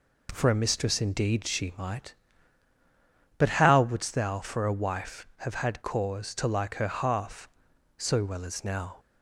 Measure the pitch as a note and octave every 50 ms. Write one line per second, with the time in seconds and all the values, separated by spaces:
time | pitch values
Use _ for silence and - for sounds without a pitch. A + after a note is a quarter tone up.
0 | _ _ _ _ _ - - - - B2+ A2 G#2+ A2+ A2 - - - A#2 - -
1 | A2+ G2+ G2 - G#2 G2+ A2+ A2+ - - - - G2 F2+ F2 - F#2+ F#2 G2+ C3
2 | - - - _ _ _ _ _ _ _ _ _ _ _ _ _ _ _ _ _
3 | _ _ _ _ _ _ _ _ D3+ B2 - - D#3+ - C#3 C3+ B2 A#2+ A#2+ A2
4 | - - - C3 G#2+ G2 G2 G2 - - - A#2+ G#2 G#2 G#2 G2 G#2 F#2+ F#2 F#2
5 | - - - - - - - - - B2 - - - B2 G#2+ - - - - A#2
6 | G2+ G2 G2 G2+ G2+ - - - - A#2+ G#2+ G2+ G2+ G2 - - A2 G2 - -
7 | - C3 A#2+ G#2 G2+ - - - - - _ _ _ _ _ _ _ _ _ -
8 | - - C#3 A#2 G2+ G2 F#2+ F2+ F2+ F2 - - - G2+ F#2+ G2 F2+ F#2 - -
9 | _ _ _ _